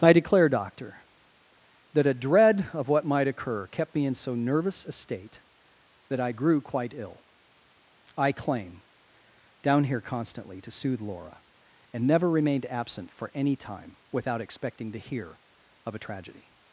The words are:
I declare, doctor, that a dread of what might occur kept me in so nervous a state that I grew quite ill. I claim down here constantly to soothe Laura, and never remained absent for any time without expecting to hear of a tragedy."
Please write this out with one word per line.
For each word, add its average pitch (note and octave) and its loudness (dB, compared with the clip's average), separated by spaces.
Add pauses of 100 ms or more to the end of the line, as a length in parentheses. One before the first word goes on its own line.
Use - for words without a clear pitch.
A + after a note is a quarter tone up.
I E3+ 10
declare, E3+ 6
doctor, G#2+ -6 (880)
that D3 4
a C#3 4
dread F#3+ 4
of D3 -4
what D3 2
might C#3+ 2
occur A2 -4
kept - -4
me D3 0
in C3 0
so B2+ -6
nervous D3 -2
a D3 -12
state - -12 (680)
that B2+ -2
I B2 -2
grew C#3+ 2
quite B2 -6
ill. G2+ -14 (920)
I C#3 2
claim F#2+ -4 (800)
down C#3+ 4
here B2+ -2
constantly A2+ -10
to A2+ -16
soothe B2+ -4
Laura, F#2 -12 (520)
and A#2+ -2
never E3 4
remained D3+ 0
absent A#2 -8
for - -10
any C#3 0
time F#2 -14 (140)
without A#2+ -4
expecting A2 -10
to A2+ -10
hear G2+ -10 (460)
of G#2+ -8
a G#2+ -10
tragedy." - -14 (220)